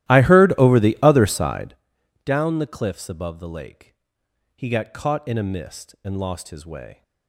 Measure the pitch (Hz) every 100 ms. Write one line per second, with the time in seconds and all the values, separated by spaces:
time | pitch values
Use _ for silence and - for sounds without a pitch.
0 | _ 131 123 185 190 - 127 123 107 -
1 | 143 139 101 - 71 50 50 _ _ _
2 | _ _ - 143 160 160 147 - 110 -
3 | - 82 87 82 85 82 60 _ _ _
4 | _ _ _ _ _ _ 127 117 110 -
5 | 147 147 - 117 98 95 - - - _
6 | 98 98 95 87 - 78 82 73 58 -
7 | _ _